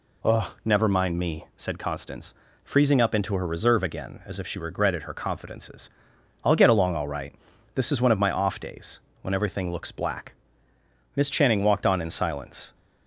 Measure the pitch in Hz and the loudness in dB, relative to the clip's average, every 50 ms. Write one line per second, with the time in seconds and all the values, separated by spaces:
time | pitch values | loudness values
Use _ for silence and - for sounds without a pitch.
0 | _ _ _ _ - - 113 113 98 - - - _ 110 107 98 110 104 98 92 | _ _ _ _ 2 2 2 2 0 -4 -8 -6 _ 2 4 4 4 4 4 4
1 | 92 90 85 87 90 85 80 78 - - _ - - - 87 82 - 87 80 80 | 2 2 0 0 0 -2 -2 -6 -8 -14 _ -8 -6 -6 -6 -4 -4 -6 -4 -4
2 | - - 69 58 - - - _ _ _ _ _ _ - - 143 147 139 143 127 | -6 -10 -10 -10 -10 -14 -16 _ _ _ _ _ _ 0 2 2 4 4 4 2
3 | 117 113 - 107 98 - 104 92 92 82 82 82 101 120 120 104 90 85 85 80 | 2 2 2 -2 -2 0 -2 -2 0 -2 -2 0 2 2 2 2 0 -2 -4 -6
4 | 67 50 50 - - - 90 98 92 - - 98 80 82 87 - 104 98 87 80 | -10 -10 -12 -14 -12 -10 -8 -8 -8 -8 -8 -6 -8 -8 -2 0 0 2 2 -2
5 | - 80 78 - - 95 90 - - - - - - - - - - - _ _ | -6 -8 -10 -6 -4 -6 -6 -6 -8 -12 -12 -12 -12 -14 -12 -14 -16 -18 _ _
6 | _ _ _ _ _ _ _ _ - 117 160 160 202 135 117 107 92 92 87 78 | _ _ _ _ _ _ _ _ 2 2 4 6 6 6 6 6 4 2 0 -2
7 | 73 73 71 71 69 71 - _ - - - _ _ _ _ 135 127 - 147 110 | -2 -4 -4 -6 -8 -10 -14 _ -20 -20 -20 _ _ _ _ 0 2 2 2 2
8 | 123 123 113 95 101 98 67 82 98 95 - - - 62 - - - - - - | 4 2 4 4 2 2 2 2 0 0 -2 -4 -10 -12 -12 -10 -12 -12 -12 -14
9 | _ _ _ _ - 104 98 95 104 95 - 101 92 87 87 82 - - - - | _ _ _ _ -4 -2 0 0 0 -2 -2 -2 -4 -2 -4 -4 -6 -8 -6 -4
10 | 85 82 71 - - - _ _ _ _ _ _ _ _ _ _ _ _ _ _ | -4 -4 -4 -6 -12 -16 _ _ _ _ _ _ _ _ _ _ _ _ _ _
11 | _ _ _ 139 143 - - - 151 123 110 101 101 104 101 95 - 110 95 90 | _ _ _ -2 -2 0 2 2 2 4 4 4 4 2 2 4 2 2 2 2
12 | 82 82 - - 92 85 76 69 62 - - - - - _ _ _ _ _ _ | 0 -4 -2 -2 -2 -2 -2 -6 -8 -12 -12 -12 -12 -14 _ _ _ _ _ _
13 | _ | _